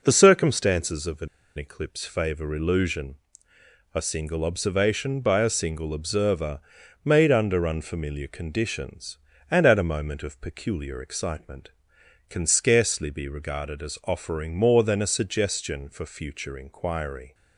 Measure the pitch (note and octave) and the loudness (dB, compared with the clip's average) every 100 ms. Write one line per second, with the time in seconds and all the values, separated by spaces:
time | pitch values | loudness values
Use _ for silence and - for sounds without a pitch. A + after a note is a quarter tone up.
0 | - - G3 F#3 D#3+ - G2+ F2 - D#2+ | 2 8 8 8 2 2 2 0 -2 -6
1 | E2 D2 D2+ _ _ D2+ C#2+ - D#2 - | -6 -8 -12 _ _ -12 -12 -10 -10 -8
2 | - - D#2+ D#2 D2+ D2+ E2 F#2 F2 D#2+ | -8 -2 -2 -4 -4 -2 2 2 2 -2
3 | C#2 C2 _ - _ _ _ _ _ E2 | -8 -14 _ -20 _ _ _ _ _ -6
4 | - E2 D#2 D#2+ D#2+ F2+ G#2 F#2 G#2 G#2+ | -4 -4 -4 -2 -2 -2 -2 2 2 0
5 | C3+ C3+ B2 G2 A2+ - E2+ D#2 D#2 D2+ | -4 -2 2 2 2 0 -4 -4 -6 -6
6 | D#2 G2+ G#2 F2 D2+ C#2+ _ - - _ | -2 0 0 0 -4 -8 _ -20 -20 _
7 | C#3+ D3+ D#3+ A#2+ G#2+ F#2 E2+ D#2 - E2+ | 2 4 6 4 4 2 2 -2 -4 -6
8 | D2+ D2 C#2 - E2+ G#2 A2+ - C2 - | -6 -6 -8 -8 -6 -4 -4 -6 -10 -12
9 | - - _ _ _ F3 D3+ G#2 E2+ D#2 | -16 -18 _ _ _ 6 6 6 4 -2
10 | D2+ C#2+ D2+ - - - - E2 C#2 C2 | -4 -6 -10 -10 -12 -8 -6 -4 -6 -10
11 | - - F2+ D2+ - C2+ - _ _ _ | -10 -6 -6 -6 -10 -16 -18 _ _ _
12 | _ _ _ - E2 - - A#2 A2 - | _ _ _ -4 0 2 6 6 4 -2
13 | D2 C#2+ C#2 D2 D2 C#2+ D2 D2 D2+ - | -6 -6 -8 -8 -8 -6 -8 -8 -10 -8
14 | - F2 - D#2+ D#2+ E2+ A#2 A#2+ A2 G2+ | -4 -4 -4 -4 -4 2 6 6 6 0
15 | G#2 - G#2 - G2+ - - C#2+ C#2 - | 0 -2 -2 0 0 -2 -6 -8 -10 -12
16 | D#2+ - D2+ - C#2+ C2+ C2 - F2 E2 | -12 -8 -10 -10 -12 -12 -14 -8 -4 -4
17 | D2 C2+ C2 _ _ | -6 -8 -14 _ _